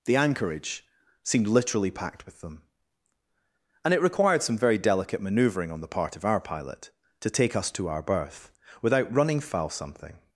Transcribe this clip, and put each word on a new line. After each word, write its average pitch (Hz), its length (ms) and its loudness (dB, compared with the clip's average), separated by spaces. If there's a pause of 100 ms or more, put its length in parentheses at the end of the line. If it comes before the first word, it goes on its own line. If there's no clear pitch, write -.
The 120 100 2
anchorage 123 720 -2 (360)
seemed 113 240 2
literally 110 440 2
packed - 340 -10
with - 160 -20
them; 78 220 -14 (1200)
and 165 100 2
it 175 80 2
required 180 400 4
some 117 160 -2
very 113 200 4
delicate 95 440 2
manoeuvring 95 500 2
on 80 100 -8
the 85 60 -10
part 82 280 -2
of - 100 -10
our 104 140 2
pilot 76 500 -8 (300)
to 110 100 -2
take 120 260 2
us 98 160 -2
to 92 160 -4
our 78 140 -4
berth 78 500 -4 (300)
without 123 320 2
running 147 260 2
foul 85 300 -4
something. 76 520 -12 (140)